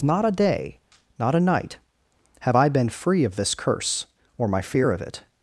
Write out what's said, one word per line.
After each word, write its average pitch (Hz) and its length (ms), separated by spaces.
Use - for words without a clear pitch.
Not 170 220
a 220 60
day, 175 480
not 120 160
a 170 40
night, 180 380
have 120 160
I 139 140
been 131 200
free 180 360
of 95 100
this - 200
curse, - 520
or 120 100
my 95 140
fear 131 320
of 85 80
it. - 220